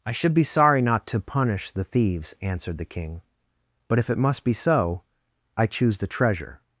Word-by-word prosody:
"I 120 Hz, -, -5 dB
should 165 Hz, +7 st, +1 dB
be 165 Hz, 0 st, +5 dB
sorry 150 Hz, -2 st, +5 dB
not 115 Hz, -3 st, +1 dB
to 115 Hz, -, -1 dB
punish 110 Hz, -2 st, -2 dB
the 95 Hz, -, -5 dB
thieves," 95 Hz, -, -1 dB
answered 90 Hz, -3 st, -5 dB
the 85 Hz, -, -9 dB
king; 85 Hz, -1 st, -10 dB, 0.7 s
"but 115 Hz, -, +2 dB
if 120 Hz, -, -2 dB
it 120 Hz, -, 0 dB
must 135 Hz, +2 st, +1 dB
be 120 Hz, -, +1 dB
so, 105 Hz, -, +1 dB, 0.5 s
I 110 Hz, +1 st, +2 dB
choose 110 Hz, -3 st, 0 dB
the 100 Hz, -, -4 dB
treasure." 100 Hz, -, -2 dB
115 Hz, 195 wpm, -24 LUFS, 90-125 Hz, 0.7 s, be